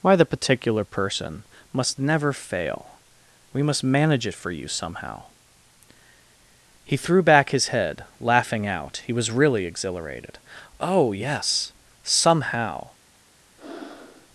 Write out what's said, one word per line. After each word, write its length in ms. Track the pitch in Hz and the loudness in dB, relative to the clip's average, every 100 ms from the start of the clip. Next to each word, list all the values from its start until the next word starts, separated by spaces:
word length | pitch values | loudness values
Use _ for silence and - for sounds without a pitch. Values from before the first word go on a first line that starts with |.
"Why 140 | 185 | 6
the 100 | 190 | 6
particular 580 | 156 139 - 127 120 107 | 6 2 0 2 2 0
person 600 | 101 - 98 - 95 78 - - - | -2 -2 -2 -2 -8 -10 -14 -20 -8
must 260 | 131 127 - | -4 -4 -2
never 340 | 139 156 147 | 0 0 0
fail. 640 | 135 - 92 80 - - - _ _ _ _ _ | -4 -6 -4 -4 -6 -10 -20 _ _ _ _ _
We 80 | 135 | -2
must 220 | 147 139 | 0 0
manage 420 | 131 135 156 139 | 2 2 4 2
it 100 | 113 | -2
for 140 | - 90 | -6 -8
you 180 | 80 64 | -8 -6
somehow." 580 | - 82 - 64 52 - _ _ _ _ _ _ - - _ _ _ _ _ _ _ | -6 -8 -10 -12 -14 -16 _ _ _ _ _ _ -20 -20 _ _ _ _ _ _ _
He 140 | - 202 | -4 -4
threw 240 | - 185 | 2 4
back 300 | 170 147 139 | 6 6 6
his 160 | 135 - | 0 0
head, 360 | 123 85 - - - | 0 -2 -4 -14 -6
laughing 460 | 117 120 113 113 | 2 2 2 -4
out; 380 | 101 87 71 - | -2 -4 -6 -10
he 80 | - | -4
was 160 | 120 110 | -4 -2
really 380 | 117 147 113 85 | 2 2 2 -4
exhilarated. 720 | - 95 90 78 62 - - - - - - | -6 -6 -6 -8 -12 -14 -20 -20 -20 -20 -8
"Oh 320 | 156 190 127 | 0 2 2
yes, 600 | 98 123 135 - - - _ _ _ | 0 -4 -4 -2 -2 -4 _ _ _
somehow!" 840 | - - 170 165 127 120 110 71 - - _ _ _ _ _ _ - - - - - - _ | -2 2 4 4 2 -4 -4 -6 -14 -20 _ _ _ _ _ _ -18 -16 -16 -18 -20 -20 _